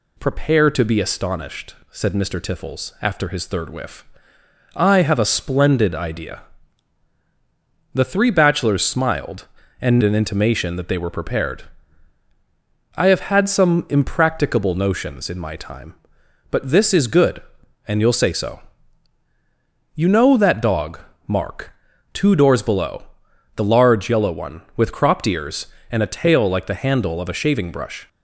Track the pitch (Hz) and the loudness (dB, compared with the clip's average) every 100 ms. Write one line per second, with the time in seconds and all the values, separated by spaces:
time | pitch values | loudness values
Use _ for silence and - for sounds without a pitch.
0 | _ _ 139 - - 156 151 147 113 110 | _ _ -4 -4 0 4 4 2 2 2
1 | 87 - 92 90 71 - - - _ - | 0 -4 -4 -4 -8 -14 -16 -20 _ -6
2 | 104 98 95 90 - 87 78 69 - _ | -2 -2 -4 -6 -6 -8 -8 -12 -14 _
3 | 107 - 90 90 - 90 82 80 - - | -8 -6 -6 -6 -6 -8 -8 -12 -14 -16
4 | - - _ _ _ _ _ - 185 196 | -20 -20 _ _ _ _ _ -2 2 4
5 | 147 139 107 - - 135 143 131 101 78 | 2 2 0 -2 -2 2 4 4 2 0
6 | 85 82 78 - - - _ _ _ _ | -8 -8 -12 -16 -20 -20 _ _ _ _
7 | _ _ _ _ _ _ _ _ _ 131 | _ _ _ _ _ _ _ _ _ -2
8 | 131 185 247 170 147 147 113 95 - 123 | -2 0 2 4 2 2 0 0 -2 -2
9 | 131 76 85 90 - _ _ _ 123 120 | -2 -2 -6 -14 -16 _ _ _ 2 4
10 | 104 107 107 101 110 113 85 87 87 92 | 4 2 0 0 0 0 -4 -6 -4 -4
11 | 85 85 82 113 73 65 - - _ _ | -4 -6 -6 -4 -4 -8 -16 -20 _ _
12 | - _ _ _ _ _ _ _ _ - | -20 _ _ _ _ _ _ _ _ 0
13 | 185 190 - 202 196 - 185 170 - 143 | 2 2 2 0 0 2 2 2 2 0
14 | 135 - 165 165 143 113 98 87 98 90 | 2 0 0 0 0 0 0 0 -2 -2
15 | 78 69 - 92 78 78 - 65 - - | -6 -10 -10 -10 -10 -12 -14 -16 -16 -20
16 | _ _ _ _ _ 131 131 160 220 180 | _ _ _ _ _ -6 2 2 4 2
17 | 123 165 139 - - _ _ _ - 107 | 4 2 2 -2 -18 _ _ _ -4 2
18 | 113 120 101 - 57 - - _ _ _ | 2 2 0 -2 -8 -12 -20 _ _ _
19 | _ _ _ _ _ _ _ _ _ - | _ _ _ _ _ _ _ _ _ -2
20 | 170 208 262 262 196 110 110 87 78 85 | 2 6 6 6 4 2 0 0 -4 -10
21 | - _ - 101 73 - - _ _ _ | -20 _ -4 -4 -4 -12 -20 _ _ _
22 | _ - 202 175 139 127 117 98 80 - | _ 0 2 6 6 4 2 -2 -2 -8
23 | - - _ _ _ - 104 113 127 113 | -16 -20 _ _ _ -4 2 6 6 4
24 | - 113 101 82 78 78 - - 113 - | 2 0 0 -4 -10 -14 -12 -2 -2 2
25 | 143 185 113 82 73 - - - - 117 | 0 2 -2 -4 -6 -12 -14 -20 -6 -2
26 | 104 - 170 156 101 92 - 95 135 131 | -2 0 2 4 2 0 -4 -4 0 0
27 | 95 82 87 - 151 131 87 80 67 - | -2 -4 -6 -4 -2 -2 -6 -8 -12 -12
28 | - _ | -18 _